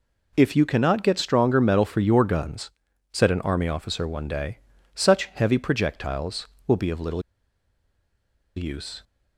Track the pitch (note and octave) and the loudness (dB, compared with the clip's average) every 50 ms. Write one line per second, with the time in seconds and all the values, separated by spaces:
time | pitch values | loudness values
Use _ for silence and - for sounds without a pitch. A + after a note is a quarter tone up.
0 | _ _ _ _ _ _ _ - C3+ - - C#3+ D3+ - - A2+ B2 D#3 G3 A3+ | _ _ _ _ _ _ _ 2 4 4 4 2 2 2 2 0 2 2 0 2
1 | G3+ G3+ F3+ - - - C3+ B2 A#2+ B2+ B2+ C3+ B2 G#2 G2 G2 G#2+ - - A#2 | 0 0 0 0 -2 0 2 2 4 4 4 4 4 4 4 2 2 0 0 0
2 | G2+ G2+ A2+ B2 B2 G2 F#2 D#2+ C#2+ - D2+ - - - _ _ _ _ _ _ | 2 4 4 4 4 2 0 -2 -2 -6 -10 -12 -14 -16 _ _ _ _ _ _
3 | _ _ - - A2+ F#2 F2+ F2+ - G2 F#2+ F2 E2+ E2+ D#2 D#2+ - - - - | _ _ 0 2 2 2 2 0 0 0 0 0 0 -2 -4 -6 -6 -8 -6 -6
4 | F2 D#2+ D#2+ D2+ D2 D2 D2 C#2+ D2 E2 A2+ _ _ _ _ _ _ _ _ - | -6 -6 -6 -8 -6 -6 -6 -6 -6 -8 -10 _ _ _ _ _ _ _ _ 0
5 | - F#3+ F#3+ F#3+ - - - - A2+ G#2+ B2+ B2+ - - D3 A2+ G2+ D2+ - - | 4 4 4 2 0 -12 -2 -2 0 2 2 0 0 -4 -2 -2 -2 -4 -4 -6
6 | - C2+ C2+ C#2 D2+ F2+ - - - - _ _ _ - B2 F#2 G2 F2 E2 D#2+ | -8 -6 -6 -6 -6 -8 -10 -12 -16 -16 _ _ _ 0 0 0 0 -4 -4 -4
7 | E2 E2 D#2+ F2 - _ _ _ _ _ _ _ _ _ _ _ _ _ _ _ | -6 -6 -6 -6 -8 _ _ _ _ _ _ _ _ _ _ _ _ _ _ _
8 | _ _ _ _ _ _ _ _ _ _ _ F#2 F2 D#2 C#2 D2 - - - - | _ _ _ _ _ _ _ _ _ _ _ -8 -8 -6 -8 -10 -12 -14 -16 -18
9 | _ _ _ _ _ _ _ | _ _ _ _ _ _ _